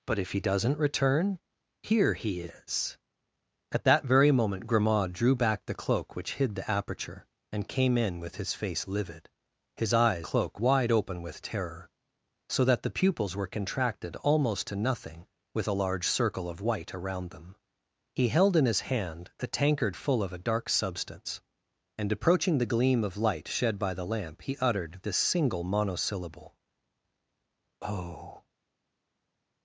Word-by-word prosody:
"But 110 - 0
if 95 - -3
he 100 - 0
doesn't 100 +9 +1
return?" 150 +6 +2 0.4
"Here 215 -1 +3
he 100 -6 -3
is." 85 -1 -4 0.7
At - - -1
that - - +6
very 135 +3 +7
moment 115 -5 +1
Grimaud 110 -4 +2
drew 120 +8 +3
back 110 -4 +1
the - - -5
cloak - - -2
which - - -5
hid 130 -7 0
the 95 - -6
aperture 100 -2 -4 0.2
and 105 -1 -4
came 130 -2 +2
in 100 -7 0
with 85 +2 -9
his 100 - -2
face 95 -5 -3
livid, 95 -5 -5 0.5
his 115 -1 -1
eyes 115 -9 +4
cloak 100 - -2
wide 125 0 +3
open 100 -6 +1
with 85 - -10
terror, - - -6 0.6
so 130 - +3
that 125 -2 +4
the - - -2
pupils 115 - +1
were 100 -1 -3
contracted 105 -3 -3
almost 145 -8 +2
to 100 - -5
nothing, 100 -7 -3 0.3
with - - -2
a 100 -1 0
large 95 -2 0
circle 90 -2 +1
of 85 +3 -9
white 110 -3 -2
around 95 -1 -5
them. 90 +4 -17 0.6
He 125 -2 +3
held 180 - +5
in 150 - +6
his 115 -6 +2
hand 90 -9 -3
a 125 - -3
tankard 145 +4 +1
full 130 -7 0
of 95 -2 -5
a 90 - -9
dark 115 +4 -1
substance, - - -2 0.6
and 105 -1 -2
approaching 175 - +3
the 120 -4 0
gleam 120 0 +3
of 100 -2 -4
light 105 -8 0
shed 115 -4 0
by 95 -2 -1
the 90 0 -6
lamp 90 -7 -5
he 135 +10 -5
uttered 100 - -1
this 105 -4 -1
single 130 - +2
monosyllable: 90 -3 -3 1.3
"Oh!" 90 -4 -8
105 Hz, 160 wpm, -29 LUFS, 95-125 Hz, 1.3 s, very